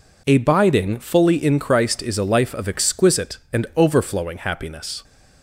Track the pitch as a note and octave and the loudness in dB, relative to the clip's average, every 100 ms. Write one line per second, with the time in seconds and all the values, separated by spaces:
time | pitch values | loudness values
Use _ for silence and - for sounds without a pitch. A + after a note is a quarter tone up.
0 | _ _ - C#3 A#2+ E3 G3+ B2+ F#2+ A#2 | _ _ 0 2 2 2 4 2 0 -6
1 | - F3 E3+ E3 D3 C#3+ - B2 A#2 - | 0 2 4 2 0 0 2 0 2 -4
2 | A#2+ G#2 G2 A#2 B2 - G2+ - - - | -4 -4 0 0 0 -4 -6 -4 -4 2
3 | F#3 - F#2+ - _ A#2 A2+ - E3 D3 | 2 2 -6 -14 _ -4 -2 2 4 4
4 | - G2 E2+ E2+ G2 F2 D#2+ D#2+ - - | 0 -4 -6 -6 -8 -6 -10 -12 -12 -14
5 | - _ _ _ | -16 _ _ _